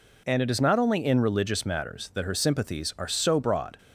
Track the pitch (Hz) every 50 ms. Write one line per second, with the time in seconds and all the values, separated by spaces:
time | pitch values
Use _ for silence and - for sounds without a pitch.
0 | _ - - - _ - 127 127 127 120 123 117 139 147 196 233 240 233 220 180
1 | 120 143 131 127 117 110 101 101 101 98 107 - - 101 87 78 71 - - -
2 | - - _ 98 87 90 92 - - 151 143 135 107 - 87 76 80 - - -
3 | 90 - - - - 170 160 156 123 120 104 78 62 - - - - -